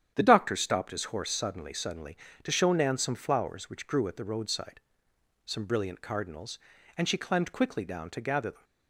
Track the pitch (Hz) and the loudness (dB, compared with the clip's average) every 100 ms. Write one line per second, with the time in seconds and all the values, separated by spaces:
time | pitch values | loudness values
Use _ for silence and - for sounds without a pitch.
0 | _ - 208 214 - 95 - 98 - 90 | _ 2 8 8 8 -4 0 0 0 -8
1 | - 107 82 - 107 90 73 - - 82 | -6 -6 -4 -4 -4 -6 -10 -8 -8 -8
2 | 73 - - - - - 180 175 139 131 | -12 -14 -20 -12 -4 4 4 6 4 2
3 | - 123 - 135 90 87 - - - 147 | 0 -2 0 0 0 -8 -12 -14 -2 0
4 | 98 - 104 110 107 - - - _ _ | 0 -4 -6 -4 -2 -4 -6 -16 _ _
5 | _ _ _ _ - 110 101 113 98 90 | _ _ _ _ -10 -8 0 0 0 -6
6 | - 104 95 76 98 - - - - - | -4 -4 -4 -8 -12 -14 -16 -20 -12 -4
7 | 170 190 - 180 170 - 254 - 92 87 | 0 -2 0 0 0 0 0 0 -6 -6
8 | 82 - 117 143 113 - _ _ | -6 -6 -2 -2 -2 -8 _ _